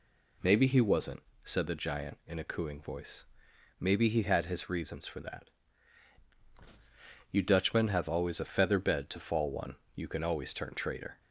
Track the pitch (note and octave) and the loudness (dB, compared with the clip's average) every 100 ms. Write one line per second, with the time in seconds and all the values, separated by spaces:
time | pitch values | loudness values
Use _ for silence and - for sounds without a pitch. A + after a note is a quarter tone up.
0 | _ _ _ _ F2+ G#2+ C3 B2+ G#2+ F#2+ | _ _ _ _ 4 6 6 4 4 2
1 | - - _ - - F#2 E2 E2 D#2 D2 | 0 -8 _ -16 -4 -2 -2 -4 -4 -4
2 | C#2+ - - D#2+ D#2 - D#2+ C#2+ D2 C#2 | -6 -10 -10 -8 -6 -6 -6 -6 -8 -8
3 | C#2 - - - - _ _ _ F2 G2+ | -8 -12 -14 -20 -20 _ _ _ 0 4
4 | A2+ A2+ F#2+ F2+ E2 F2 - F2+ D#2+ E2 | 4 2 4 2 2 -6 -2 -4 -4 -8
5 | - - D2 - - _ _ _ _ _ | -8 -8 -10 -12 -16 _ _ _ _ _
6 | - - _ _ - - - - - _ | -20 -20 _ _ -20 -20 -20 -20 -20 _
7 | - - _ G2+ F#2+ F#2+ - A2+ A2 F#2+ | -20 -20 _ 0 6 4 6 2 2 0
8 | D#2 E2+ F2 E2+ D#2+ - F#2 G2+ - D2+ | 0 0 0 -2 -2 2 4 4 2 0
9 | C#2 E2+ - D#2+ D2+ C2+ - - _ - | -2 -12 -4 -2 -2 -4 -8 -12 _ -10
10 | D#2+ - E2+ D#2+ - - - - - C#2 | -6 -2 -2 -2 -4 -6 -6 -4 -6 -6
11 | - - _ | -10 -14 _